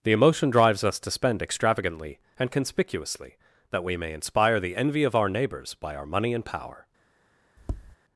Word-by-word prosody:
The 110 - +2
emotion 155 +7 +6
drives 115 -5 +5
us - - 0
to - - -7
spend - - 0
extravagantly 80 -9 -1 0.2
and 130 -1 0
conspicuously, 135 -1 -4 0.3
that - - -3
we 90 0 -3
may 80 -2 -7
inspire 110 +8 +2
the 90 -2 -5
envy 145 +5 +1
of 135 - +2
our 110 -4 +3
neighbors 130 +8 -4
by 75 -1 -9
our 70 0 -11
money 100 +9 -1
and 115 -1 -3
power. - - -11
110 Hz, 170 wpm, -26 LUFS, 90-125 Hz, 0.3 s, emotion